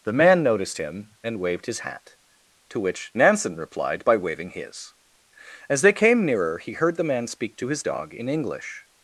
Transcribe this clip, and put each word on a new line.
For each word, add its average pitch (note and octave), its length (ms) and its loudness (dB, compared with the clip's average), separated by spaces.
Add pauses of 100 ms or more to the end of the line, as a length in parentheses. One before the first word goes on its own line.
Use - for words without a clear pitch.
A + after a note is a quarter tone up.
The G#2+ 100 -2
man E3+ 300 6
noticed A2 340 0
him F#2 460 -8
and A#2 160 -6
waved F2+ 260 -2
his A#2 140 -6
hat, - 360 -12 (540)
to B2+ 100 -6
which F#2 340 -4
Nansen C#3+ 440 4
replied D2+ 480 -6
by A#2 120 6
waving F2 340 -6
his; - 440 -14 (760)
as C#3 120 0
they G3+ 120 6
came A3+ 320 4
nearer, F2+ 340 0
he - 140 -12
heard E3 240 0
the F3+ 60 -2
man B2 240 -2
speak - 300 -8
to B2 120 -6
his C#3+ 140 -6
dog - 320 -6
in A#2+ 160 -8
English. B2 560 -6 (200)